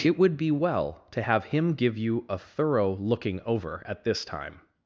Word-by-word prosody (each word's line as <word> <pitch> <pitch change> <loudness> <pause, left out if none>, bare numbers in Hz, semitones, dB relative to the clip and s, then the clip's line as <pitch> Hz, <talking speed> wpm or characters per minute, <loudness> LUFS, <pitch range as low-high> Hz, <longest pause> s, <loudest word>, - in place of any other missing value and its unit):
It 165 +2 +5
would 185 -2 +6
be 160 +1 -1
well 155 +3 0
to 120 - -2
have 110 -3 +2
him 160 +2 +2
give 120 -4 +1
you 115 +2 -1
a 95 -2 -3
thorough 105 -5 +1
looking 105 -1 -2
over 115 -1 -3
at - - -9
this - - 0
time. - - -9
120 Hz, 200 wpm, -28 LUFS, 110-155 Hz, -, would